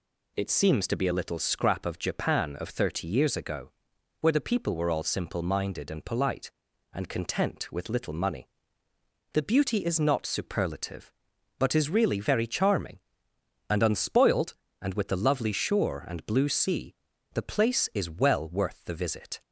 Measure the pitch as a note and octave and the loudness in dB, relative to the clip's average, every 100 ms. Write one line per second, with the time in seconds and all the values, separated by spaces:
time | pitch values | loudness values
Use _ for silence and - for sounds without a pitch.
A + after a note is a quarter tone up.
0 | _ _ _ - G2+ - G3 A#2+ - E2+ | _ _ _ -6 -2 2 4 4 2 0
1 | F2+ F2+ - E2 - - A2+ F#2 F2 E2 | 0 0 -2 -4 -4 0 0 0 -4 -4
2 | F#2 - - D3 D#2 C#2 - - G2 - | -6 -2 0 0 -2 -6 -8 0 -2 0
3 | E2+ G#2+ D3 - D#2 D2 B1+ _ _ _ | -2 0 2 0 -6 -8 -8 _ _ _
4 | _ _ D#3+ D3 - A#3+ E3 E2 E2+ D#2+ | _ _ 0 0 0 -2 0 0 2 0
5 | - F#2+ E2+ F2 F2 G2 G2 E2 D2 D#2 | 0 -2 -2 -2 0 0 0 -4 -6 -8
6 | - A#2 C3+ D#2 - _ _ _ _ - | -4 -2 0 -2 -10 _ _ _ _ -8
7 | F#2 - F2+ - C#3 - - F2 - A#2+ | -4 -4 -2 -2 -2 -2 -6 -6 -2 -4
8 | - D#2+ F#2+ C#2 - _ _ _ _ _ | -2 -2 -2 -2 -12 _ _ _ _ _
9 | _ _ _ D3+ C#3 B3 C#4+ G#3+ E3+ E3 | _ _ _ -2 2 2 4 0 0 2
10 | D3+ C3 - - - - F2+ D#2 - - | 2 2 0 -6 -4 -2 -2 -2 -10 -12
11 | - _ _ _ _ _ C3 D#3 D3 F#3+ | -16 _ _ _ _ _ 2 2 2 2
12 | G#3+ G2+ G#2 B2 A#2 - G3 F3 D2+ F#2+ | 2 2 2 0 0 0 2 2 -2 -12
13 | _ _ _ _ _ _ _ G#2+ A2 G#2+ | _ _ _ _ _ _ _ 4 4 2
14 | - A#3+ B3+ B2 E3 - _ _ G2 F#2+ | 2 4 6 4 -2 -8 _ _ -4 -2
15 | - F#2 A2+ C3+ A2 G2+ - G#3 A2+ C#2+ | 0 2 2 2 -2 -2 0 0 0 -2
16 | - - - A#2 C#3+ - - D3 C#2 _ | -6 -8 0 0 0 0 -2 -2 -6 _
17 | _ _ _ - - - A3+ A#3+ - G#2+ | _ _ _ -6 -4 0 2 2 -2 -4
18 | E2+ E2 C#3 F2+ D#2+ F2+ F#2+ - - E2 | -4 2 2 2 0 0 -2 -4 -8 -4
19 | F2 - - - _ | -4 -4 -12 -14 _